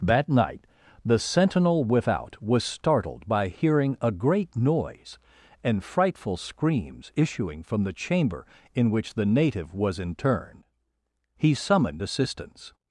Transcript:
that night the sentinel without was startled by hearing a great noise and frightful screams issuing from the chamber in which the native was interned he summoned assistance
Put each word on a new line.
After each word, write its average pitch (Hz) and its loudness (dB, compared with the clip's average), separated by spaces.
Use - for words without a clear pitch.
that 113 2
night 113 0
the 113 4
sentinel 175 2
without 110 0
was 110 2
startled 98 -2
by 104 0
hearing 143 2
a 117 2
great 143 -2
noise 117 -2
and 107 0
frightful 180 0
screams 127 -4
issuing 87 -2
from 104 -2
the 95 -2
chamber 147 -2
in 120 2
which 110 -2
the 107 0
native 104 0
was 98 -2
interned 90 -4
he 156 2
summoned 117 0
assistance - -6